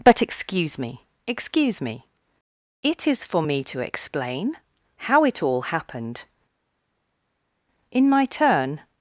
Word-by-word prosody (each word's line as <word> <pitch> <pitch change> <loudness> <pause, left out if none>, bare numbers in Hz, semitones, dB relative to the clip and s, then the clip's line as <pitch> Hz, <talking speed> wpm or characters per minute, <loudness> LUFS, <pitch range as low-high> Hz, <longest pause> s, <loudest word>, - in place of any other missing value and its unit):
"But 245 -1 +8
excuse 180 -9 0
me, 125 -1 -9 0.2
excuse 245 - 0
me. 120 -2 -8 0.8
It 310 +2 +1
is 270 -6 +2
for 175 -3 -1
me 145 -4 -1
to 130 - -5
explain... 135 - -2 0.5
how 295 +2 +6
it 265 - +1
all 125 -1 0
happened... 125 -6 -6 1.7
In 260 +2 +4
my 275 -1 +5
turn... 155 - +2
170 Hz, 120 wpm, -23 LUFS, -, 1.7 s, But